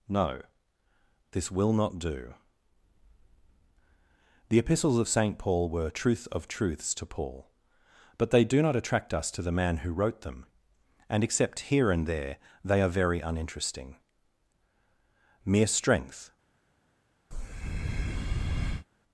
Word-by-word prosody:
No. 95 -10 0 0.9
This - - -3
will 100 +4 +2
not 105 -4 +1
do. 65 -7 -7 2.2
The 115 - +7
Epistles 160 -1 +3
of 115 -3 +2
Saint 105 -3 +2
Paul 85 -3 0
were 80 -1 -2
truth 120 +8 -1
of - - -6
truths - - -2
to - - -8
Paul, 65 0 -9 0.7
but 115 - 0
they 120 -2 +8
do 135 +6 +4
not 155 -4 +3
attract 115 - -1
us - - -1
to - - -6
the 85 0 -3
man 90 -1 +1
who 85 +1 -5
wrote 110 +5 -1
them, 65 - -12 0.6
and, 105 - +1
except 115 -1 +1
here 135 -8 +3
and 85 -2 0
there, 70 -4 -4 0.3
they 100 +1 +3
are 95 - +4
very 85 -1 +1
uninteresting. 80 -4 -5 1.5
Mere 105 +3 +5
strength 110 +1 +1
95 Hz, 120 wpm, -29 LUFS, 80-110 Hz, 2.2 s, they